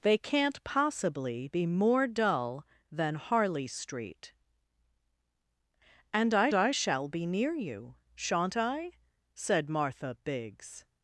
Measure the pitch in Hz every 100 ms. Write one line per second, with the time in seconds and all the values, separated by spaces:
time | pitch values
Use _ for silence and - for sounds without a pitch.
0 | 214 214 - 285 285 - - 277 302 -
1 | 180 143 131 117 135 175 170 175 214 254
2 | 269 226 214 147 120 131 - _ _ 156
3 | 156 156 - 233 202 156 127 - - 131
4 | 104 - - _ _ _ _ _ _ _
5 | _ _ _ _ _ _ _ _ _ -
6 | _ 214 226 214 202 202 220 - - 135
7 | 143 170 170 185 269 330 180 104 123 -
8 | _ - - 175 185 233 226 285 349 _
9 | _ _ _ - - 180 147 156 143 -
10 | 135 117 - 135 113 107 - - _ _